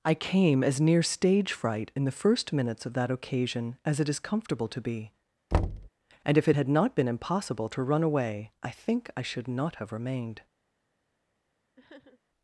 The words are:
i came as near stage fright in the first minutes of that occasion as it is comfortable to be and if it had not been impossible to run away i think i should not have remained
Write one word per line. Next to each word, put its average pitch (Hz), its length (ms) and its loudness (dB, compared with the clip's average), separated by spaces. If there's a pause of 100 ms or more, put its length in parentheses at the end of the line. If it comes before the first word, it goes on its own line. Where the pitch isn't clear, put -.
i 160 120 2
came 160 480 4
as 135 180 2
near 165 220 6
stage 190 500 2
fright 110 400 -4
in 139 120 0
the 135 120 -2
first 220 360 2
minutes 120 320 -2
of 120 80 -8
that 123 180 0
occasion 123 720 -4
as 151 160 0
it 147 80 2
is 147 100 -2
comfortable 135 520 -4
to - 100 -8
be 110 320 -8 (1120)
and 147 120 4
if 151 120 4
it 147 80 4
had 143 120 2
not 156 280 2
been 127 120 0
impossible 120 640 -4
to 135 140 -6
run 151 200 0
away 120 500 -2 (100)
i 123 80 -8
think - 440 -4
i 131 60 -6
should - 260 -8
not 131 280 -4
have 104 180 -10
remained 117 480 -8 (2000)